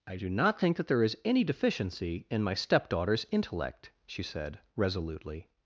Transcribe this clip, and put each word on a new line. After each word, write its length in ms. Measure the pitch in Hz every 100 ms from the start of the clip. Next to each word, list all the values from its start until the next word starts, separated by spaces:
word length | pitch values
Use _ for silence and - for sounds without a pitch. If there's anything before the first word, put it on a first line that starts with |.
| -
"I 100 | 92
do 120 | 95
not 300 | 95 147 -
think 180 | 180 170
that 100 | 160
there 160 | 127
is 140 | 110 -
any 200 | - 254
deficiency 800 | 170 139 254 - 92 - 87 85 -
in 140 | 113
my 100 | 101
stepdaughter's 720 | 95 - 165 - 90 90 110 -
intellect," 600 | 214 208 87 65 - - _ -
she 160 | -
said, 360 | 90 82 73 71 _
resolutely. 720 | - 98 92 82 78 - 78 - _